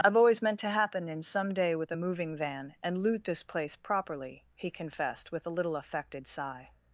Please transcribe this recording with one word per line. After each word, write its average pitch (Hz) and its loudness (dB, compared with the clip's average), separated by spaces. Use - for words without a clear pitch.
"I've 202 8
always 233 8
meant 214 2
to 214 -2
happen 208 0
in 160 -4
some 196 0
day 180 4
with 160 -4
a 170 -2
moving 165 -2
van 139 -6
and 175 -2
loot 214 0
this 175 -2
place 151 -4
properly!" 143 -6
he 180 -6
confessed 147 -6
with 165 -6
a 170 -6
little 170 0
affected 143 -6
sigh. 131 -8